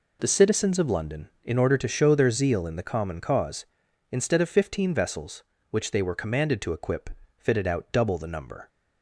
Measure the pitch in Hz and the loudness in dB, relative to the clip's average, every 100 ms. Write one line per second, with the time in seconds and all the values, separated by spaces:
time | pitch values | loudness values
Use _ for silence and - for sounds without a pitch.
0 | _ _ 117 - 196 208 196 185 151 92 | _ _ -2 4 4 4 0 0 0 0
1 | 78 78 76 _ - 120 127 135 117 - | -2 -10 -12 _ -2 2 2 2 0 2
2 | 147 147 127 110 139 107 82 80 - 117 | 4 6 4 2 2 0 -2 -6 -4 -4
3 | 98 85 - 127 76 - - _ _ _ | -4 -6 0 0 0 -8 -16 _ _ _
4 | _ 127 - 165 170 - - - 190 143 | _ -6 0 2 4 2 2 -2 -2 0
5 | 87 - 76 - _ _ _ 107 - 107 | -2 -4 -12 -16 _ _ _ -4 -2 -2
6 | 90 87 107 123 156 113 - 80 - 85 | 0 -4 -2 -2 0 0 -2 -4 -4 -6
7 | - - - _ - 107 90 85 - 123 | -6 -14 -16 _ 0 0 0 -4 0 0
8 | 113 85 80 80 62 50 - _ _ _ | 0 -2 -4 -8 -10 -16 -18 _ _ _